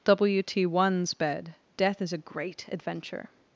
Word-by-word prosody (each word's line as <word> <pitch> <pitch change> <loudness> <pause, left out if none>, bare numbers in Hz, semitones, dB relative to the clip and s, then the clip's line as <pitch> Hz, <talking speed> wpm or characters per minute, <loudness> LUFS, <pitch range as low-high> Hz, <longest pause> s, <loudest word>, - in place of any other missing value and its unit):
W 200 -1 +6
T 195 0 +1
ONE 180 +1 +3
sped,' 160 -1 -2 0.2
Death 195 +1 +2
is 180 -2 -3
a 175 - -3
great 155 +3 -8
adventure.' 115 - -7
180 Hz, 150 wpm, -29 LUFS, 165-195 Hz, 0.2 s, W